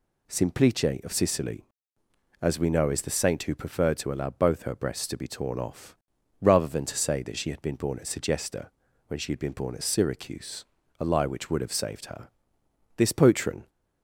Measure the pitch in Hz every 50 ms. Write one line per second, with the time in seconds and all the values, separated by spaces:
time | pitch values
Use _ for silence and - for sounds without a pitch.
0 | _ _ _ _ _ _ - - 92 90 - - 135 127 - - - 78 67 64
1 | - - - - 95 - - - 65 58 55 - _ _ _ _ _ _ _ _
2 | _ _ _ _ _ _ _ _ - 87 80 80 85 82 82 82 78 71 69 69
3 | - - - - - 92 85 78 - - 73 - - 85 - - 87 80 78 -
4 | - 69 69 67 69 67 - _ 90 87 80 - - - 62 - - 64 62 -
5 | - - - 64 67 - - - 71 64 60 62 62 55 - - - - - _
6 | _ _ _ _ _ _ _ _ 98 101 95 90 80 73 73 76 69 - - -
7 | - - 73 67 62 62 57 - - 80 71 - - 78 71 - 78 71 65 60
8 | - - - 78 - - 78 - - - - 50 - - _ _ _ _ _ _
9 | _ _ 76 71 - - 73 65 73 71 65 - 67 64 62 - - - - -
10 | 98 76 64 _ - - - - - - - - - _ _ _ _ _ _ _
11 | 82 85 82 78 71 67 65 - - - 82 71 64 - - - - 52 53 -
12 | - - - - - _ _ _ _ _ _ _ _ _ _ _ _ _ _ -
13 | 117 107 - - 139 127 107 - - - - - - _ _ _ _ _ _ _